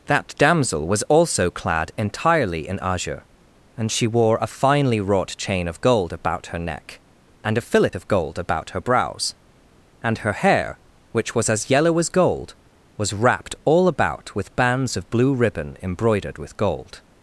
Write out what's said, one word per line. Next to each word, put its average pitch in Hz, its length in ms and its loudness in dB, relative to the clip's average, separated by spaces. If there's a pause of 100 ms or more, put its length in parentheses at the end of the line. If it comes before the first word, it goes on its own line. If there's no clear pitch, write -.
That - 320 -2
damsel 143 500 2
was 104 160 0
also 151 480 2
clad 82 460 -2
entirely 104 680 -2
in 95 120 -6
azure, 87 460 -4 (520)
and 110 140 -2
she - 160 0
wore 113 340 4
a 113 60 -2
finely 135 520 2
wrought 95 380 0
chain 90 300 -2
of 85 140 -8
gold 107 300 2
about 82 360 -4
her 85 120 -8
neck 85 420 -10 (420)
and 110 140 -2
a 117 40 0
fillet 208 340 2
of - 140 -10
gold 82 280 0
about 82 340 -4
her 92 100 -4
brows, 104 540 -2 (680)
and 113 160 -2
her 104 140 -2
hair, 139 480 0 (320)
which - 240 -2
was 110 120 0
as 110 220 -2
yellow 160 280 4
as 165 100 0
gold, 101 460 0 (420)
was 104 160 -2
wrapped 104 420 0 (100)
all 175 220 4
about 95 480 -2
with 98 220 -6
bands 127 400 0
of 90 120 -8
blue 127 240 2
ribbon 98 480 -2
embroidered 92 560 -2
with 73 200 -14
gold. 78 440 -4 (220)